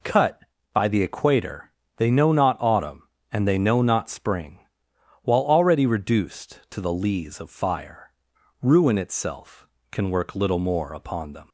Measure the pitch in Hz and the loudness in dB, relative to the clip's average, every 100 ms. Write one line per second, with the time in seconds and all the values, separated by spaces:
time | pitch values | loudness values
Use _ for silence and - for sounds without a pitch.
0 | - 208 123 - _ _ _ 104 104 104 | 2 2 2 -2 _ _ _ -2 0 0
1 | 92 - 147 135 80 73 - _ _ _ | -2 0 2 2 -2 -14 -20 _ _ _
2 | 117 127 156 156 135 120 117 107 73 73 | 2 4 4 4 2 2 0 0 -2 -12
3 | _ _ _ 107 101 95 101 120 120 113 | _ _ _ -2 0 2 2 2 2 0
4 | - - 107 92 76 - _ _ _ _ | -2 -8 -4 -4 -6 -18 _ _ _ _
5 | _ _ - 120 147 156 175 156 131 110 | _ _ 0 0 4 2 4 2 2 0
6 | 95 113 85 - - - _ - 90 87 | 2 0 0 -8 -18 -20 _ -6 -4 -2
7 | 104 95 78 - 82 - - 87 - - | -2 -2 -6 -12 -16 -6 -4 -4 -8 -18
8 | - _ _ _ _ _ 123 165 156 104 | -20 _ _ _ _ _ 4 4 4 0
9 | 90 - 87 67 - - _ _ _ - | -2 -6 -6 -8 -16 -20 _ _ _ -4
10 | 98 90 87 98 98 90 92 87 73 78 | -2 -2 -4 -2 0 0 0 -2 -4 -12
11 | - 87 76 76 - | -8 -8 -8 -14 -18